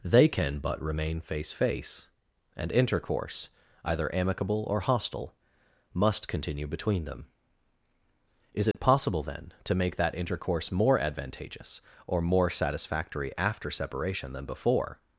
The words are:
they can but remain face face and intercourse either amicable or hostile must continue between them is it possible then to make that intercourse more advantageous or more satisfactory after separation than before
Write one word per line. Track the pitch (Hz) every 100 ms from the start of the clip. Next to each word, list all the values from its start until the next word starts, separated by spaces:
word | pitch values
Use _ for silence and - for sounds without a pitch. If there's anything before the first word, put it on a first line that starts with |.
they | 85 117 156
can | - 71 73
but | 67 -
remain | 78 78 78 82
face | - 78 73
face | - 123 - - - - _ _ _ _
and | - 87
intercourse | - 123 90 - 64 - - - _ _ _
either | - 80 78
amicable | 92 92 95 95 107 107
or | 104
hostile | 95 120 - 113 - _ _ _ _ _ _
must | 90 107 104 -
continue | 85 80 73 73
between | 76 - 95
them | 73 65 - _ _ _ _ _ _ _ _ _ _ _ _
is | - 104
it | -
possible | - 135 - 85
then | 71 73 82 -
to | -
make | 92 90 -
that | 85
intercourse | - 87 90 - 85 -
more | 92 113 131
advantageous | 73 71 67 - - - - - - - -
or | 90
more | 85 92 90
satisfactory | - 73 73 - 78 80 76 67 -
after | 92 107 -
separation | - 78 67 90 92 67
than | 65 64
before | - 117 127 - - _